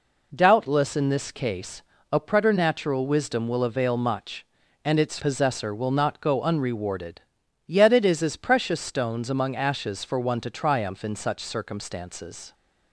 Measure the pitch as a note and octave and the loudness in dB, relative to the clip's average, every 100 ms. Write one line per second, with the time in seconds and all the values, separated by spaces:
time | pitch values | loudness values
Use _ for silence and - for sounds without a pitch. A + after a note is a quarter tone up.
0 | _ _ _ C#3 F#3 A3 - D3 C#3 D3+ | _ _ _ 4 6 6 4 2 2 0
1 | C#3 C#3 - - B2+ F#2 - - _ _ | 0 0 -4 -4 -4 -4 -10 -16 _ _
2 | _ D3+ - G#3+ A3 G3 E3 D3+ D#3 C3 | _ -2 2 2 4 2 2 0 -2 -2
3 | C3 D3+ C#3 A#2 A#2 B2 B2 A#2 B2+ A#2+ | 2 0 0 -4 -2 0 0 0 0 2
4 | A#2+ G#2 - - _ _ _ _ D3 D#3 | 0 -2 -8 -16 _ _ _ _ 0 2
5 | D3+ - D3 C3 C3+ - G#2+ G#2 C3 C#3 | 0 0 -4 2 0 0 -6 -4 0 2
6 | D3 - D#3 C3 D#3 E3 B2+ A2+ G#2 F#2+ | 0 0 -2 0 0 0 -2 -2 -4 -4
7 | E2+ E2+ _ _ _ _ - F#3 G#3+ B3 | -8 -14 _ _ _ _ -2 4 6 6
8 | G3+ D#3 D#3+ - - B3+ - E3 - - | 4 2 -2 -4 2 2 2 -4 -4 -4
9 | A#2 A2+ A#2+ C3+ C3+ A#2+ C#3 C#3 - G2 | -2 -2 -2 -2 -2 -2 -2 -2 -6 -8
10 | - C3 B2 A#2+ A#2+ - D#3 C3+ G2 F#2+ | -4 -2 -2 -2 -4 -4 0 0 -2 -4
11 | A2 G#2 A#2+ G#2 - A#2 - G#2 - F#2 | -6 -4 -4 -6 -6 -8 -6 -10 -8 -10
12 | F2+ - E2+ - - _ _ _ _ | -10 -14 -14 -16 -20 _ _ _ _